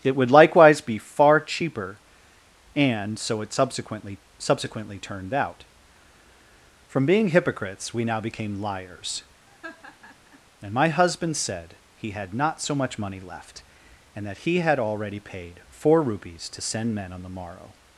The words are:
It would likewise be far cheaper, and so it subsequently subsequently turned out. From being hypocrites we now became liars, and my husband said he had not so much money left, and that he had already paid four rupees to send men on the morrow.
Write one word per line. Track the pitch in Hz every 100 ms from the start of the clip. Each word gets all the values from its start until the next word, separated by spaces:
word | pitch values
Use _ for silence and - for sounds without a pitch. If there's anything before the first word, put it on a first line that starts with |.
It | 175
would | 139 123
likewise | 143 170 185 156 151
be | - 107
far | - - 147 151
cheaper, | 151 - 170 113 95 104 _ _ _ _ _ _ _
and | 147 143 110 101 107
so | - 110
it | 107
subsequently | - 131 - - 107 101 98 _ _
subsequently | - 135 - 113 104 98
turned | - 98 95
out. | 135 92 - - _ _ _ _ _ _ _ _ _ _ _ _
From | 135
being | 135 202 214
hypocrites | 170 135 - 98 98 -
we | 113
now | 117 110
became | 110 - 110 101
liars, | 104 95 92 87 - - - _ _ _ 330 - 262 - - - _ - _ _
and | 101
my | 117 160
husband | 151 180 170 170
said | 147 - 90 82 - _
he | _ 113
had | 101 95
not | 110 156 156
so | -
much | 143 127 -
money | 98 95
left, | 92 82 - - - _ - - _
and | 107 104
that | 98
he | 165 175
had | 165 135
already | 107 107 104 101
paid | - 95 87 87 -
four | - 151 160
rupees | 139 101 87 82 -
to | -
send | - 113 113
men | 104 92
on | 90
the | 92
morrow. | 92 87 92 101 - _